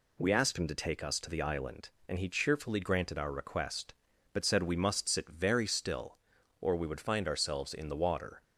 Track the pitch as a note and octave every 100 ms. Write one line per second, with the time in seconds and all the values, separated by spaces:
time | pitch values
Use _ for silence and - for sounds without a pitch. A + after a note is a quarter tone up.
0 | _ - F2+ G#2+ C3+ - D#2+ D2 E2+ D2+
1 | D2+ - - D#2+ D2 C#2+ C2 - - _
2 | - F2+ F#2 - - D3 - G#2 F#2 F#2
3 | F2 - D2 C#2 - F2 D2 - - _
4 | _ _ _ G2+ - G#2 F2 F2 G2+ -
5 | - - - D#2+ F#2 A#2+ G#2+ - - C2+
6 | - - _ _ _ _ - F2 E2 D2+
7 | - A2 E2 C#2+ - C#2+ C#2+ - D2+ C#2+
8 | F2 D#2+ - - _